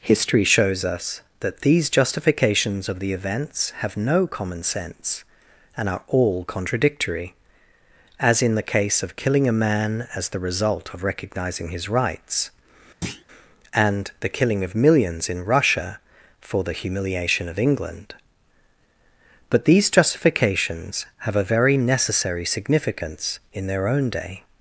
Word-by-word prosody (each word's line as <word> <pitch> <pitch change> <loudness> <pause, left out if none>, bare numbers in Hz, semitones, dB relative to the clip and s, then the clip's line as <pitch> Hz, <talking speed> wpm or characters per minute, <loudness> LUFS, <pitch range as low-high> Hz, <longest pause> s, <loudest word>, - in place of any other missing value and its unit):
History - - +3
shows 95 -1 +4
us 90 -1 -4 0.2
that - - -5
these 155 +1 +4
justifications 105 - +2
of 95 -1 -5
the 95 0 -3
events 100 - -3
have 105 -2 -5
no 150 - +2
common 90 - -8
sense - - -4 0.5
and - - -3
are 90 +1 -4
all 115 -9 +2
contradictory, 90 -3 -2 0.8
as 115 -1 +4
in 120 -3 +2
the 110 - -1
case 100 -2 +1
of 95 - -8
killing 135 0 +2
a 120 - +2
man 110 +1 -1
as 95 -1 -3
the 100 - -6
result 95 +4 -2
of 85 - -13
recognizing 90 -3 -5
his 90 +2 -7
rights, 120 +2 -1 1.2
and 100 -2 +1
the - - -2
killing 110 -8 0
of 90 +1 -7
millions 110 - +4
in 90 0 -6
Russia - - +2 0.4
for - - -3
the - - -5
humiliation 95 -2 -2
of 85 - -8
England. 140 +3 -1 1.4
But - - +2
these 195 +6 +7
justifications 100 - +2
have 110 -3 -5
a 100 - +3
very 120 +7 +4
necessary 110 -9 +1
significance 150 - -2 0.2
in 95 - -6
their 95 0 -2
own 130 -1 0
day. 95 -1 -8
100 Hz, 135 wpm, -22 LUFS, 95-125 Hz, 1.4 s, these